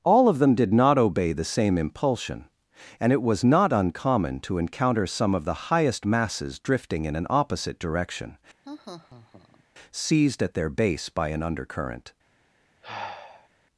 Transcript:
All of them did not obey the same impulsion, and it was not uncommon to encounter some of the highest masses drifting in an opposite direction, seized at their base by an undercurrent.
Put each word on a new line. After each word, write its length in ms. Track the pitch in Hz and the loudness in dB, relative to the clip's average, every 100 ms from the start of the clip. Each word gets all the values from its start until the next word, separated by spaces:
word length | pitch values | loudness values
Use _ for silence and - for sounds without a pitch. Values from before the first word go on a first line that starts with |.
All 240 | 165 226 247 | 4 6 4
of 120 | 139 | 4
them 160 | 139 | 4
did 180 | 120 110 | 4 4
not 240 | 113 131 139 | 4 4 4
obey 340 | 113 85 87 | 2 2 -2
the 140 | 78 | -2
same 320 | 80 - 104 87 | -4 0 0 2
impulsion, 680 | 78 - 143 120 - 58 67 _ _ _ - - | -2 -2 -2 -2 -6 -10 -14 _ _ _ -20 -2
and 100 | 117 | 0
it 100 | 131 | 2
was 220 | 117 104 | 2 2
not 300 | 120 160 196 | 4 4 4
uncommon 680 | 113 92 - 135 120 76 67 | 2 0 0 0 0 0 -6
to 160 | - 90 | -4 -4
encounter 500 | 85 - 127 117 87 | -4 0 0 0 -2
some 280 | - 107 | -2 0
of 80 | 92 | 0
the 280 | 78 80 - | -2 -6 -2
highest 360 | 165 151 107 | 0 0 0
masses 540 | 101 117 113 - 71 67 | 0 0 -2 -6 -8 -8
drifting 460 | - 131 - 85 | -2 -2 -2 -4
in 100 | 78 | -2
an 100 | 76 90 | -4 -2
opposite 480 | 139 143 87 - - | -2 -2 -4 -6 -6
direction, 580 | 85 82 87 - - - _ _ 285 294 220 175 _ 123 113 101 _ _ _ - - | -4 -4 -4 -10 -14 -16 _ _ -18 -18 -16 -18 _ -20 _ -20 _ _ _ -20 -16
seized 500 | - - 160 147 - | -10 0 4 4 2
at 140 | 95 | -4
their 160 | - 78 | -2 -2
base 380 | 67 110 73 - | 0 0 0 -4
by 200 | - 76 | -4 -2
an 140 | 78 | -2
undercurrent. 680 | 82 78 65 - 65 58 - _ _ _ _ _ _ _ - - - - - - _ _ _ | -4 -6 -6 -8 -6 -8 -16 _ _ _ _ _ _ _ -16 -12 -12 -14 -20 -20 _ _ _